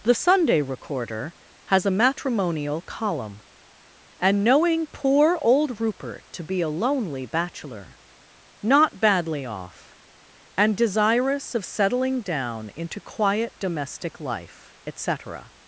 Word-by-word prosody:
"The 245 +3 +5
Sunday 350 - +4
Recorder 130 +1 -6 0.3
has 190 -1 +3
a 200 - +3
matrimonial 190 - 0
column 125 - -5 0.7
and 200 +2 +2
knowing 325 +6 +4
poor 295 +5 +3
old 255 -3 +3
Rupert 220 -3 -5
to 170 - -9
be 185 +2 -2
a 165 - -1
lonely 175 - -2
bachelor, 145 - -6 0.6
not 280 -1 +4
badly 170 -9 +2
off, 95 -6 -12 0.6
and 210 0 +4
desirous 235 +6 +2
of 230 -6 -2
settling 250 +7 0
down 120 - -4
into 170 +5 -7
quiet 215 +2 -1
domestic 165 -2 -5
life, 120 - -9
et - - -9
cetera. - - -6
195 Hz, 120 wpm, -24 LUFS, 150-245 Hz, 0.7 s, The